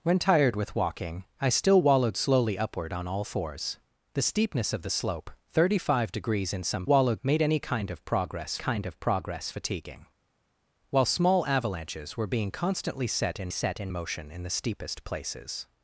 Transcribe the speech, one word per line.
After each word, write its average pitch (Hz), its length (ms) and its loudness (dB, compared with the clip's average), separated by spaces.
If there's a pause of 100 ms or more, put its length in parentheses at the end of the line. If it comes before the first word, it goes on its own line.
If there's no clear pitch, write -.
When 180 140 4
tired 151 380 4
with 104 200 -2
walking 92 500 -2 (140)
I 135 100 2
still 190 300 6
wallowed 135 380 6
slowly 120 400 4
upward 92 340 -2
on 90 160 -4
all 98 160 -2
fours. 78 540 -4 (380)
The 139 80 0
steepness - 500 0
of 95 80 -4
the 98 80 -8
slope, 90 400 -4 (220)
thirty 185 260 4
five 123 340 0
degrees 101 420 -2
in 90 100 -4
some 92 240 -4
wallowed, 131 380 4
made 147 180 2
any 156 200 2
kind 107 320 -4
of 82 120 -8
progress 90 540 -2
kind 110 320 -2
of - 120 -8
progress 95 520 -2
fatiguing, 82 560 -6 (840)
while 131 160 4
small 175 420 2
avalanches 92 680 -4
were 110 100 -2
being 104 240 0
constantly 160 560 -2
set 98 320 -2
in 90 140 -4
set 90 300 -2
in 95 140 -4
motion 80 400 -6
in 87 100 -8
the 90 80 -4
steepest - 540 -6
places. - 640 -8 (160)